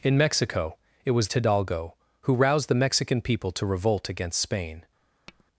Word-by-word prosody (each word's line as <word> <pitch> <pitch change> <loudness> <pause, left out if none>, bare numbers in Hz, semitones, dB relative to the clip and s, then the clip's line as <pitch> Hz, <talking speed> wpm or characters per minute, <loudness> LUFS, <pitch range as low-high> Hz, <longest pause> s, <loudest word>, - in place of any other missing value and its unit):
In 135 0 +4
Mexico, 150 +1 +1 0.3
it 135 - +1
was 120 -4 +2
Hidalgo 100 -8 0 0.3
who 135 - +2
roused 135 +1 +3
the 140 - +2
Mexican 135 -1 +2
People 110 -6 -2
to 105 - -3
revolt 95 +1 -1
against 90 -2 -2
Spain. 85 -7 -5
115 Hz, 150 wpm, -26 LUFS, 95-135 Hz, 0.3 s, In